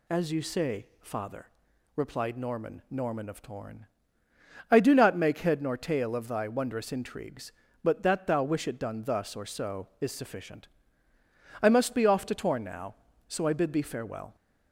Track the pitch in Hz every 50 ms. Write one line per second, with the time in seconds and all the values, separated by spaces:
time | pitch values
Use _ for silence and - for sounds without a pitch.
0 | _ _ 170 175 175 151 160 160 147 - - 190 160 135 110 101 - _ _ _
1 | _ - - 113 101 101 - 107 - _ _ _ _ _ _ _ _ _ _ -
2 | 143 - - 127 117 117 120 127 127 123 120 113 110 104 98 - _ _ 139 131
3 | 127 117 113 113 104 101 101 - - - 104 101 104 104 110 107 107 _ _ _
4 | _ _ _ _ _ _ _ _ _ - - - - _ 233 226 185 269 285 262
5 | 233 196 170 175 160 156 147 - - 175 156 143 143 135 123 123 - - 156 139
6 | 123 110 117 120 113 117 120 107 107 107 113 135 135 123 110 113 110 - 139 127
7 | 120 - - - - - - - - - _ _ _ _ _ _ - 165 156 -
8 | - 185 190 190 190 - 165 143 135 143 160 156 - 147 123 135 135 117 110 110
9 | 113 135 120 104 98 - - 107 101 - - - 127 101 98 95 87 _ _ _
10 | 147 127 - - 131 - - 95 - - - - - _ _ _ _ _ _ _
11 | _ _ _ _ _ _ _ _ _ - - - - 214 233 247 240 - - 247
12 | 226 208 196 190 - - 214 - - 185 139 120 107 95 90 87 92 101 - _
13 | _ _ _ _ _ _ - - 170 151 156 147 175 156 147 156 143 - - 120
14 | 117 98 98 98 98 104 - _ _ _ _ _ _ _